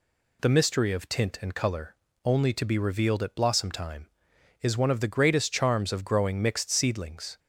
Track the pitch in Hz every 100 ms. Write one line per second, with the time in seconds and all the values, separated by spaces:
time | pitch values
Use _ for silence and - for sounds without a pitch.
0 | _ _ _ _ 123 139 151 - 110 92
1 | - - 101 - 98 - 107 85 78 _
2 | _ _ 123 131 135 117 107 107 101 95
3 | 110 107 101 - 117 117 98 - 85 76
4 | 76 _ _ _ _ _ 123 113 131 120
5 | 113 135 147 156 - - 131 117 98 98
6 | 98 104 98 98 113 - - - 131 110
7 | 82 82 - -